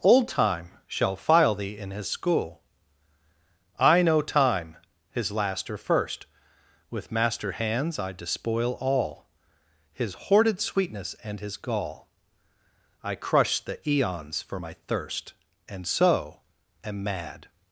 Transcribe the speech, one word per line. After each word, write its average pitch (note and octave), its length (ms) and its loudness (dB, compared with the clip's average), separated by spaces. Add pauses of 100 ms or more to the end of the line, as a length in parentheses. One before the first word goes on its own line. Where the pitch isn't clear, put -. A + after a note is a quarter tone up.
Old A3+ 240 8
Time F2 600 0
shall F#2+ 300 0
file D#3 380 4
thee G2+ 220 -6
in G2+ 140 -6
his G#2 180 -6
school." A2 540 -2 (1120)
"I D#3+ 240 6
know D#3+ 200 4
Time, G#2 560 0 (340)
his A2+ 180 -2
last G2+ 400 -4
or G#2+ 80 -6
first; - 480 -2 (640)
With A2+ 220 -6
master A2+ 420 0
hands A#2+ 460 -2
I F#2+ 140 -6
despoil A2+ 640 -4
all B2+ 480 -2 (640)
His A2 220 -4
hoarded G#3+ 480 2
sweetness D3+ 540 -4
and G#2 260 -8
his G#2 160 -8
gall. G2+ 520 -6 (960)
I G2+ 120 -2
crush - 440 2
the - 280 -8
aeons F#2 540 -2
for - 180 -8
my E2+ 160 -6
thirst, - 600 -6 (340)
And F#2 200 -8
so G2 540 0 (420)
am G2+ 180 -6
mad. E2+ 460 -6 (240)